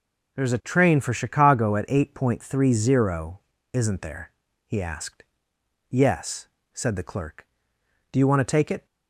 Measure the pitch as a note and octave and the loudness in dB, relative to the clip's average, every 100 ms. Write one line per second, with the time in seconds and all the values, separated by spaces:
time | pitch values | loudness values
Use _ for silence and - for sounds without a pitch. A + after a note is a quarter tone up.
0 | _ _ _ - C3 A#2+ - F3+ F3+ D3 | _ _ _ -6 -2 -2 -2 2 4 4
1 | - A2+ A#2+ D3 C#3+ B2+ A2 G#2 - C#3 | 0 -6 -4 4 4 6 2 0 0 0
2 | C#3+ - B2+ G#2+ - C3+ C3+ A2+ A2 C3 | 0 -2 -2 -2 -4 0 2 2 2 2
3 | G#2 E2 D#2+ F#2 _ _ _ B2+ A2 F#2 | 2 -2 -8 -14 _ _ _ -4 -2 -4
4 | D#2+ D2+ E2+ _ _ _ _ A2 F2 D2+ | -8 -12 -16 _ _ _ _ -6 -6 -8
5 | - _ - _ _ _ _ _ _ B2+ | -12 _ -20 _ _ _ _ _ _ 2
6 | C3+ D#2+ - - - _ _ - B2 F#2 | 2 0 -8 -14 -16 _ _ -6 -4 -4
7 | - G#2+ D#2 - _ _ _ _ _ _ | -6 -8 -10 -14 _ _ _ _ _ _
8 | _ C3 C3+ C#3 B2+ D3+ D3 G3 _ _ | _ 0 2 2 2 0 0 -6 _ _